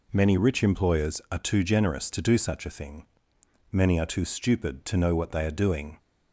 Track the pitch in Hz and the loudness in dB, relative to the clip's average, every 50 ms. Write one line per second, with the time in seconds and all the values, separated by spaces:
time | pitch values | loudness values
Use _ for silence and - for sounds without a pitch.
0 | _ _ - 98 98 101 98 92 101 131 131 - - 101 92 - 98 90 85 78 | _ _ 0 2 4 4 4 4 4 2 2 4 2 2 2 2 2 2 2 2
1 | 76 78 78 - - _ - 90 - - 107 101 90 87 107 107 107 90 71 65 | 0 -2 -6 -8 -10 _ -8 -6 -4 0 0 0 2 2 2 2 2 0 -2 -4
2 | - - - - 82 113 117 110 - - 78 - - - - - 76 71 73 78 | -8 -8 -8 -4 0 2 2 2 2 -2 -6 -8 -10 -14 -12 -12 -14 -14 -14 -18
3 | - _ _ _ _ _ _ _ _ _ _ _ _ _ - 95 92 92 90 82 | -20 _ _ _ _ _ _ _ _ _ _ _ _ _ 0 2 4 4 4 2
4 | 80 - - 98 87 - - - - 123 120 - - 80 65 65 _ - - 90 | 0 -2 -2 -4 -4 -4 -6 -4 0 0 0 0 -2 -8 -8 -8 _ -4 0 0
5 | 87 87 85 82 85 - - 80 78 80 78 87 101 98 87 73 73 73 73 _ | 2 2 2 0 -2 -4 -4 -4 -4 -4 -2 -2 -2 0 0 -2 -6 -12 -16 _
6 | _ _ _ _ _ _ | _ _ _ _ _ _